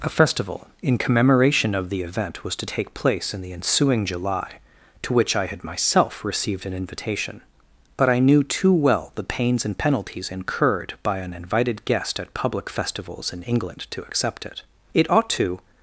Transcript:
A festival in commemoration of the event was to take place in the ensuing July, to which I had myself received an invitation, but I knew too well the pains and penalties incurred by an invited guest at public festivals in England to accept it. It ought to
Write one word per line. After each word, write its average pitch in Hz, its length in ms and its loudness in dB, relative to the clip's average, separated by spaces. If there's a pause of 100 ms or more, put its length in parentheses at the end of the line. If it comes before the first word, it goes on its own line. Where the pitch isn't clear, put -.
A 147 60 -2
festival - 580 0 (140)
in 127 160 2
commemoration 127 760 4
of 95 160 -4
the 98 100 -2
event 90 420 -6
was 92 120 -6
to - 100 -8
take - 320 -6
place - 400 -2
in 95 60 -8
the 92 120 -10
ensuing 113 520 2
July, 92 560 -4 (420)
to - 100 -4
which 117 220 4
I 98 120 2
had 90 180 -10
myself - 580 0
received 98 420 -4
an 95 80 -4
invitation, 98 680 -6 (560)
but 131 120 4
I 123 120 4
knew 143 240 8
too - 280 4
well 139 440 4
the 98 80 -4
pains 123 400 0
and 107 120 -2
penalties 104 540 -2
incurred 95 600 -2 (100)
by 98 160 -2
an 92 140 -6
invited 110 520 -2
guest - 360 -2
at - 120 -12
public 104 360 -4
festivals - 640 -6
in 85 100 -10
England 101 480 -2
to - 120 -8
accept - 420 -4
it. - 180 -12 (300)
It - 180 4
ought 208 200 4
to 92 280 0 (240)